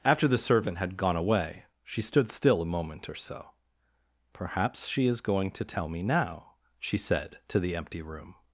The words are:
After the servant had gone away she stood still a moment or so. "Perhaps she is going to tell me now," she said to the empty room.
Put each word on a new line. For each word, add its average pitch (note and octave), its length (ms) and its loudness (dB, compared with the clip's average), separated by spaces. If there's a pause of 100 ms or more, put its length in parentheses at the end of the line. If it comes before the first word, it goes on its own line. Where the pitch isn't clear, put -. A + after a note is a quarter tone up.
After D3+ 240 6
the B2+ 120 4
servant A2 400 2
had F#2 180 -4
gone F#2 180 2
away E2+ 500 0 (180)
she - 160 -6
stood A#2+ 300 2
still A2 320 2
a E2+ 140 -2
moment D#2 340 -6
or D#2 40 -10
so. - 360 -12 (800)
"Perhaps F#2+ 560 -4
she C3 180 0
is A#2+ 140 2
going F#2+ 320 0
to - 140 -6
tell E2 240 -4
me E2 120 -4
now," G2+ 520 -2 (240)
she - 180 -4
said - 520 -2
to G#2 120 2
the F2 160 0
empty E2 240 -6
room. D#2 360 -12 (180)